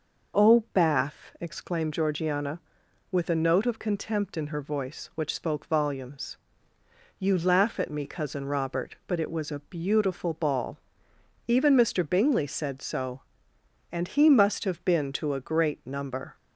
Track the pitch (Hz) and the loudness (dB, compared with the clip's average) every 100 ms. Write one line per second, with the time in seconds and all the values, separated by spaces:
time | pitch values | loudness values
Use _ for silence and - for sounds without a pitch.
0 | _ _ _ 196 214 233 - 196 165 143 | _ _ _ 4 8 6 4 2 4 4
1 | 143 - - - 170 - - 170 156 156 | 0 -6 -20 -10 -10 -10 -6 -2 -2 0
2 | 156 151 156 147 143 165 _ _ _ _ | -2 -2 -2 -2 -4 -8 _ _ _ _
3 | _ 180 165 165 165 175 240 226 220 202 | _ -4 0 0 4 2 2 -4 -4 -4
4 | - 214 202 165 147 147 143 147 131 - | -2 -4 -2 -6 -4 -6 -4 -4 -4 -8
5 | - - 151 - 170 151 - 156 147 135 | -12 -6 -6 -4 -4 -4 0 0 0 -4
6 | 127 139 - - _ _ _ _ _ _ | -10 -12 -14 -16 _ _ _ _ _ _
7 | _ _ 190 185 175 180 214 - - 151 | _ _ 0 2 2 2 2 0 -4 -4
8 | 143 - 151 143 139 143 135 135 123 - | -6 -6 -6 -4 -4 -2 -2 -4 -6 -14
9 | - 165 - 160 151 143 _ 170 175 214 | -6 -4 -2 -4 -6 -8 _ -6 0 2
10 | 196 - 175 160 151 131 117 156 _ _ | 0 -2 -6 -2 0 0 -2 -8 _ _
11 | _ _ _ _ - 240 285 269 233 - | _ _ _ _ 0 2 4 4 4 0
12 | 160 185 269 226 143 - 147 135 - 147 | 0 2 2 0 -2 -4 -6 -6 -6 -4
13 | 131 127 _ _ _ _ _ _ _ 170 | -4 -8 _ _ _ _ _ _ _ -6
14 | 175 - 311 254 202 - 196 175 - 170 | -2 4 6 6 4 2 -6 -2 0 0
15 | 139 139 151 139 - 160 156 - 135 139 | 0 -4 -4 -4 -2 0 0 -2 -8 -8
16 | 139 127 151 - _ | -6 -6 -8 -16 _